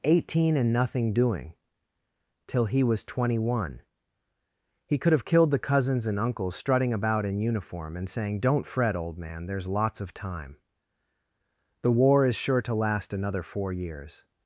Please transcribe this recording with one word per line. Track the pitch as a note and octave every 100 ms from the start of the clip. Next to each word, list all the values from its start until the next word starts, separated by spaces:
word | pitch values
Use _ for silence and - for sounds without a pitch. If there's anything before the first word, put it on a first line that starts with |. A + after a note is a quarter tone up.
Eighteen | C#3+ E3+ - D#3+ D#3+ D3+
and" | A#2+
nothing | A#2 B2+ B2+ A2+
doing" | G#2 B2 F2 D2 - _ _ _ _ _ _ _ _ -
till | B2+
he | A2 C3+
was | B2 A2
twenty | - - A#2+ A#2
one! | A2+ A#2+ E2 A#1+ _ _ _ _ _ _ _ _ _ _ _
He | C#3+
could | E3+
have | D3+
killed | - E3+ D#3+
the | C#3
cousins | - C#3+ C3 B2+ A2
and | G2+
uncles | A#2+ A2+ F#2
strutting | - - B2+ B2+
about | A2 A2 A2
in | G2+ G2
uniform | A2+ A2+ - F2 D#2
and | E2+ F#2+
saying: | - G#2 G#2
"Don't | B2+ C#3+
fret, | - - A#2
old | F2+ E2+ E2
man | E2 E2
there's | F2 G2 F#2
lots | G2+ A2 -
of | F#2+
time. | - G2 E2+ C#2+ C#2+ _ _ _ _ _ _ _ _ _ _ _ _
The | B2
war | A#2 C3+ C#3
is | C3
sure | A#2 - B2+
to | A#2+
last | A2 G#2+ G#2+ -
another | G2 G2+ G2
four | - G2+ G2
years." | F#2 F2 D2 D2+ - _ _